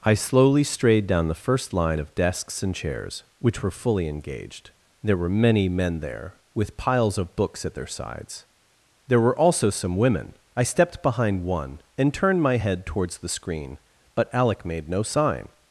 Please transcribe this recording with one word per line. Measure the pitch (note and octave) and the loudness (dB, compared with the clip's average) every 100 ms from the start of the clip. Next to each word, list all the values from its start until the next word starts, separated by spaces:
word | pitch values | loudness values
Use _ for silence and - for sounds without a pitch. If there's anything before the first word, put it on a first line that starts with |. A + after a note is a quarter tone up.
"I | A2 | 4
slowly | G#2+ - C3 C3+ C#3+ | 2 4 6 6 6
strayed | C#3+ - A#2+ A2 | 2 2 4 4
down | G2 F2+ D#2+ | 4 0 2
the | |
first | D#2+ - C3 - | -2 0 -2 0
line | F#2 E2 D#2 | 0 0 0
of | C#2+ | -4
desks | - F2 F2 - - | 0 0 0 -10 -6
and | G2 | -6
chairs, | F2+ D#2+ A#1+ G1+ - _ _ | -4 -6 -6 -8 -14 _ _
which | B2 - | -2 -2
were | G2+ | -6
fully | - B2 G2+ D#2+ | -4 -2 -2 -2
engaged. | D2 C#2+ B1+ - - - _ _ _ | -6 -8 -12 -12 -16 -20 _ _ _
There | G#2+ F#2+ | -2 0
were | F2 | 2
many | G2+ A#2 A2 F#2 | 4 4 4 2
men | F2+ F2+ E2 | 0 0 -2
there, | D2+ A1 D#2+ - _ | -6 -10 -12 -16 _
with | - G#2 - | -4 -4 -2
piles | - B2+ A2 G2+ | 0 2 2 0
of | F2 | -4
books | - G2 - | -2 -2 -2
at | E2 | -10
their | C#2+ C2 | -8 -12
sides. | - A#1 - - - _ _ _ _ _ _ - | -10 -10 -12 -14 -18 _ _ _ _ _ _ 2
There | A#2+ | 4
were | A#2 B2+ | 4 4
also | E3 E3 G#2+ | 2 4 0
some | - F#2 F2+ | 0 -4 2
women. | B2+ F2+ G1+ - _ - | 2 0 -4 -18 _ -2
I | |
stepped | B2+ - F3 - | 0 2 0 2
behind | C#3 A2+ A2 F#2+ | -2 0 0 0
one, | F2+ F2 C2+ D2 _ - | -2 -4 -6 -12 _ 0
and | C#3 | 0
turned | - F#3+ F#3 | 2 0 2
my | C#3+ B2 | 2 2
head | G2+ F2+ | 0 -2
towards | F#2 G#2 F2+ - | -4 -4 -4 -6
the | E2+ | -8
screen, | - - D#2+ C#2 C2+ _ _ _ | -8 -6 -6 -8 -14 _ _ _
but | - - | -4 -2
Alec | B2+ B2 F#2+ E2+ | 0 0 0 -4
made | E2 D2+ | -6 -4
no | F2+ | -4
sign. | A2 D3 D3+ C#2 G1+ _ _ | -2 0 0 -2 -10 _ _